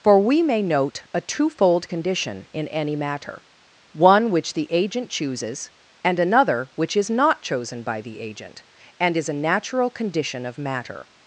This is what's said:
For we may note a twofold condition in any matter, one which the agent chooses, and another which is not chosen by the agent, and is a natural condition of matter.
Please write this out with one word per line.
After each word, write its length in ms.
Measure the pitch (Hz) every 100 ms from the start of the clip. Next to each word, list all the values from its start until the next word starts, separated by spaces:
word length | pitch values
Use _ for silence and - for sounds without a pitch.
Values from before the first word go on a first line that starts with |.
For 160 | 214 196
we 220 | 202 302
may 220 | 330 220
note 400 | 190 147 139 - -
a 80 | 175
twofold 680 | - - 302 - 190 175 -
condition 600 | 170 170 185 131 98 -
in 160 | 156 151
any 260 | 156 151
matter, 500 | 151 143 143 - - _ _ _ _ _
one 380 | 151 180 202 233
which 240 | 170 -
the 160 | - 151
agent 400 | 170 202 240 220
chooses, 640 | - 143 123 110 131 - _ _ _
and 160 | 180 175
another 500 | 175 233 226 120 131 -
which 200 | 160 208
is 140 | 196
not 320 | 226 302 -
chosen 400 | - 135 120 120
by 180 | 117 110
the 200 | 113 107
agent, 420 | 113 104 92 - _ _ - _
and 160 | 175 165
is 120 | 151
a 160 | 147
natural 460 | 156 190 - 254 247
condition 560 | - 220 160 139 127 123
of 100 | 120
matter. 520 | 143 131 117 82 - _